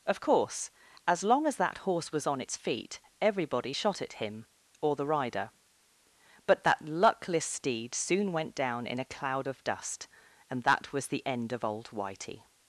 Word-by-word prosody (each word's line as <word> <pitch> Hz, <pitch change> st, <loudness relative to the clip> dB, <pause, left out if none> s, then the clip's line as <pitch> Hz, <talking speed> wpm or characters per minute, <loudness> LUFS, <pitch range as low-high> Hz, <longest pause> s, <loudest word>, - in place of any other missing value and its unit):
Of -, -, +1 dB
course, -, -, +2 dB, 0.4 s
as 175 Hz, +1 st, +4 dB
long 250 Hz, +8 st, +5 dB
as 295 Hz, -4 st, +2 dB
that 180 Hz, -2 st, +1 dB
horse 175 Hz, -4 st, -1 dB
was 150 Hz, -3 st, -2 dB
on 140 Hz, -4 st, 0 dB
its 120 Hz, -, -4 dB
feet, -, -, -4 dB, 0.2 s
everybody 165 Hz, -, +1 dB
shot 190 Hz, +7 st, 0 dB
at -, -, -7 dB
him, 110 Hz, +1 st, -7 dB, 0.3 s
or 150 Hz, -1 st, +2 dB
the 140 Hz, -1 st, -2 dB
rider. 145 Hz, -6 st, 0 dB, 1.0 s
But -, -, +5 dB
that -, -, +5 dB
luckless 165 Hz, 0 st, +4 dB
steed 120 Hz, -3 st, -3 dB
soon 190 Hz, +2 st, +2 dB
went 160 Hz, -1 st, -2 dB
down 120 Hz, -3 st, -1 dB
in 120 Hz, -, -3 dB
a 130 Hz, -, -2 dB
cloud 135 Hz, 0 st, -3 dB
of 135 Hz, -2 st, -6 dB
dust, -, -, -4 dB, 0.4 s
and 125 Hz, -1 st, -4 dB
that -, -, +4 dB
was 140 Hz, -3 st, -1 dB
the 140 Hz, -, -4 dB
end 120 Hz, -3 st, -2 dB
of 120 Hz, -1 st, -3 dB
old 110 Hz, +1 st, -4 dB
Whitey. 100 Hz, -4 st, -8 dB
140 Hz, 180 wpm, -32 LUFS, 120-170 Hz, 1.0 s, long